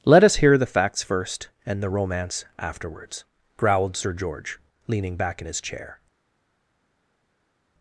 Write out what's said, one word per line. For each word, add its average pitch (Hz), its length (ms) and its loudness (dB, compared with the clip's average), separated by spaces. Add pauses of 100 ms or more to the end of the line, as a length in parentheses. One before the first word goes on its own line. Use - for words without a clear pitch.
"Let 165 200 8
us 208 140 4
hear 139 200 6
the 131 80 2
facts - 380 -2
first - 460 -6 (140)
and 101 200 -6
the 98 60 -4
romance 92 580 -4 (120)
afterwards," - 680 -12 (320)
growled 98 400 2
Sir 95 180 -4
George, 85 460 -8 (260)
leaning 95 320 -4
back 87 240 -4
in 82 60 -12
his 80 160 -8
chair. - 400 -14 (1800)